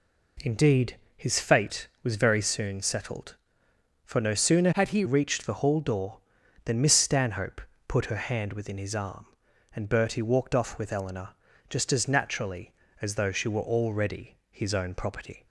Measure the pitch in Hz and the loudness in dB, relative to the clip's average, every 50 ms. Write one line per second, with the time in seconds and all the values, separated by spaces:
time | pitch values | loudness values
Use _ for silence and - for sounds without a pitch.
0 | _ _ _ _ _ _ _ - - 123 113 - 151 151 139 127 123 - - - | _ _ _ _ _ _ _ -8 -6 -4 2 4 6 6 6 6 2 0 -4 -16
1 | _ _ _ - - 127 - - - - 156 120 101 - - - - - _ _ | _ _ _ -6 -4 -2 -2 -2 4 4 4 4 4 0 -8 -10 -12 -14 _ _
2 | - 123 110 104 127 117 107 107 101 - - - 110 101 98 98 98 - - 107 | -4 -4 0 4 4 4 4 4 2 -2 -2 -2 -4 -6 -6 -4 -4 -4 -4 -4
3 | - - - - - - - _ _ _ _ _ _ _ _ _ _ _ _ _ | -6 -8 -12 -10 -12 -16 -20 _ _ _ _ _ _ _ _ _ _ _ _ _
4 | _ - - 127 110 107 107 101 - - 165 175 175 180 165 202 190 - 180 214 | _ -2 -2 0 2 2 0 2 4 4 4 6 6 4 4 4 2 2 2 0
5 | 196 127 131 143 143 - - - - - 101 - - 143 151 160 147 - 113 98 | 2 4 2 2 2 2 -4 -4 -4 -6 -4 0 2 2 2 2 0 0 -2 -2
6 | 95 98 - - _ _ _ _ _ _ _ - _ - 113 117 135 151 - - | -2 -6 -8 -16 _ _ _ _ _ _ _ -10 _ -2 0 2 4 6 6 4
7 | - - 151 135 131 117 98 98 92 - - - - - _ _ _ - - 135 | 4 2 2 2 2 0 -2 -4 -8 -8 -8 -14 -18 -18 _ _ _ -2 0 0
8 | - - 110 101 - - 127 113 104 101 95 104 104 - 101 98 98 98 107 107 | 0 0 -6 -6 -4 -4 -4 -4 -4 -6 -6 -8 -8 -8 -8 -8 -6 -4 -4 -4
9 | 101 98 98 - - - _ _ _ _ _ _ _ _ - 117 107 104 120 113 | -4 -6 -10 -14 -18 -20 _ _ _ _ _ _ _ _ -8 -8 -2 2 2 2
10 | 113 110 - 120 110 110 127 131 - - - 127 113 - - - 110 - 107 101 | 2 2 0 -4 0 2 2 2 2 2 0 0 0 0 -6 -8 -6 -4 -4 -4
11 | 95 95 92 95 92 95 _ _ _ _ _ _ _ _ - - - - 143 123 | -4 -6 -8 -10 -10 -12 _ _ _ _ _ _ _ _ -4 -4 0 0 0 0
12 | - - 135 139 - - - - 117 98 90 90 95 - _ _ _ _ _ _ | 2 2 2 2 2 0 -4 -4 -4 -4 -6 -8 -12 -16 _ _ _ _ _ _
13 | - 104 101 - 104 95 92 - - 117 104 107 - - 117 117 117 113 104 107 | -6 -4 -2 0 0 0 0 -2 -2 -2 -2 -2 -2 0 0 0 0 0 0 0
14 | 104 101 - - - - _ _ _ _ _ - 117 95 101 95 90 90 92 - | -2 -2 -2 -8 -12 -16 _ _ _ _ _ -6 -4 -2 0 -2 -2 -4 -6 -4
15 | - 101 - - - - - - _ _ | -6 -6 -6 -8 -14 -14 -18 -16 _ _